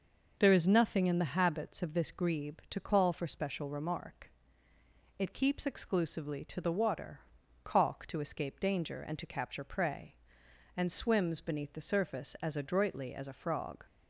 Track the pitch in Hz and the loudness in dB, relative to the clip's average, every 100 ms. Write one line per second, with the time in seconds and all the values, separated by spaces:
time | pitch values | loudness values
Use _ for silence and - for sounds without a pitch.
0 | _ _ _ _ 202 185 170 214 233 196 | _ _ _ _ 8 8 8 6 4 2
1 | 180 175 156 156 180 156 - - 160 165 | 2 2 0 2 2 0 -8 -6 -2 -2
2 | 160 - 175 160 147 156 - 196 - 202 | -2 -2 -2 0 -4 -10 -8 -8 2 4
3 | 185 165 165 - 143 - 143 147 160 170 | 4 0 -6 -4 -6 -4 -6 -4 -2 -4
4 | - - - _ _ _ _ _ _ _ | -6 -18 -20 _ _ _ _ _ _ _
5 | _ - 190 - 269 277 277 - - 180 | _ -6 -6 0 0 0 -4 -4 -2 0
6 | 160 - 147 143 151 - 170 175 226 175 | 0 -4 -6 -8 -6 -4 -2 0 0 -2
7 | - 147 - - _ - - 202 143 - | -6 -14 -20 -20 _ -18 2 4 4 0
8 | - 160 143 - 143 - 196 190 165 131 | -8 -6 -4 -4 -6 -2 0 0 -2 -6
9 | - 156 - - 123 - 139 - 165 139 | -6 -8 -6 -6 -6 -8 -8 -2 -2 -2
10 | 156 _ _ - - - - - 180 - | -14 _ _ -20 -20 -20 -12 -2 0 0
11 | - 220 175 165 - 151 147 160 - 202 | 2 2 2 -2 -4 -4 -6 -6 0 0
12 | 185 127 131 - 165 147 139 185 202 - | 0 -4 -8 -6 -4 -4 0 0 0 -2
13 | 127 - 135 131 175 147 - - - _ | -8 -8 -10 -8 -4 -4 -4 -12 -18 _